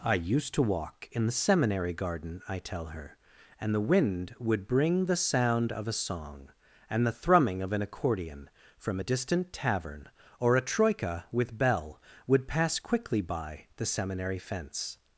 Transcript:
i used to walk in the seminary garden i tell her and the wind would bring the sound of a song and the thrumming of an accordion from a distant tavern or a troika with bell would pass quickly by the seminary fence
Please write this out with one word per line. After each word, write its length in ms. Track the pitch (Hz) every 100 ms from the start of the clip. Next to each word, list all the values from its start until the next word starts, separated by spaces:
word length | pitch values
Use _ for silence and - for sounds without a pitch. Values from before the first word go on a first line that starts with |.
i 120 | 117
used 400 | 98 85 135 -
to 80 | -
walk 440 | 117 87 76 _ -
in 160 | 117 113
the 40 |
seminary 600 | - - 185 117 98 87
garden 480 | 85 90 85 82 87 -
i 80 | 95
tell 300 | - 90 82
her 300 | 78 71 - _ - - -
and 160 | 107
the 40 | 107
wind 540 | 107 190 123 90 90 -
would 260 | 113 107
bring 400 | 98 127 160 180
the 100 | 185
sound 560 | 180 - 131 120 117 117
of 160 | 110 107
a 60 |
song 560 | 107 - 87 76 71 67 _ _ _ _
and 160 | 110
the 60 | 117
thrumming 500 | - 165 180 120 92
of 100 | 95
an 120 | 101
accordion 680 | 104 - 135 101 82 71 71 _ - _
from 200 | - 95
a 40 |
distant 520 | 95 127 - 175 180
tavern 560 | - 135 98 82 73 69 _ - -
or 160 | 120
a 60 | 127
troika 680 | 127 - 220 214 92 85 -
with 260 | 120 120 110
bell 420 | 131 101 76 - - - -
would 200 | 131 131
pass 320 | 156 165 -
quickly 460 | - 233 - 107
by 440 | 85 85 78 76 - -
the 100 | 113
seminary 540 | - 95 92 92 95
fence 580 | - 98 71 - - - _